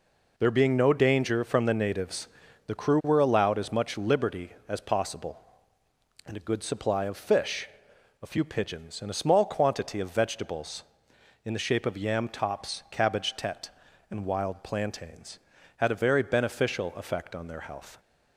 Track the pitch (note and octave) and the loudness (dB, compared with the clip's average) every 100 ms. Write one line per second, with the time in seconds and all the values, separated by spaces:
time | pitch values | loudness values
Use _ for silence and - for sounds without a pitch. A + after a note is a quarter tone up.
0 | _ _ _ _ A#2 A#2 C3 B2+ C3 C#3+ | _ _ _ _ 2 4 4 6 4 6
1 | C3 C3+ B2 A#2 A#2+ B2+ A#2 A2 G#2 F#2+ | 4 4 2 0 2 2 2 2 0 -2
2 | F2+ - - - - - - A2 - D3 | -4 -8 -12 -18 -20 -18 -10 -4 2 2
3 | D3+ D3+ C#3 A2+ G2+ G#2+ G2 A2 A#2+ - | 4 4 6 6 4 2 0 -2 -2 -4
4 | G#2 C#3 A#2 F#2 F2 - - G#2 - G#2 | 2 2 2 -4 -12 -16 -8 -8 0 0
5 | F#2 E2+ E2 - _ _ _ _ _ _ | 0 -6 -10 -12 _ _ _ _ _ _
6 | _ _ - G#2 F2+ A2 - - - G2 | _ _ -14 -12 -4 -4 -2 -2 0 0
7 | G2 G2 - G#3+ - - - - _ _ | -2 -6 2 2 2 -8 -10 -18 _ _
8 | _ _ - - D3+ - G2+ E2 E2 - | _ _ -6 -4 -2 -2 -4 -6 -12 -10
9 | G2+ G2 D3+ F#3+ G3+ - C#3 - - G#2 | -8 -4 2 4 2 2 2 2 -6 -6
10 | F#2 A2 A2+ - G2 E2 D2+ - - _ | -2 0 0 -2 -8 -8 -10 -14 -16 _
11 | _ _ _ _ G#2+ A2 - A#2 A#2+ G2 | _ _ _ _ -6 -4 0 0 0 -2
12 | G#2 A2 A#2 - G#2 G2+ - - _ - | -2 0 -2 -2 -2 -2 -8 -12 _ 2
13 | A2 G#2 - - G#2 F2+ - _ _ _ | 2 2 -4 -4 -8 -8 -14 _ _ _
14 | _ G#2+ F#2+ F#2+ G2 F2+ - G#2 G#2 - | _ -8 -2 -2 -2 -6 -6 -4 -4 -6
15 | E2 D#2 - - _ _ - _ A#2 G#2+ | -16 -16 -20 -20 _ _ -20 _ 0 2
16 | A#2+ C#3 B2+ A#2+ A#2+ - B2 - F2+ - | 2 2 2 0 0 0 -2 0 -6 -8
17 | - F2 - F2 E2+ E2 - C#2+ - - | -6 -6 -6 -12 -10 -12 -12 -14 -16 -20
18 | _ _ _ | _ _ _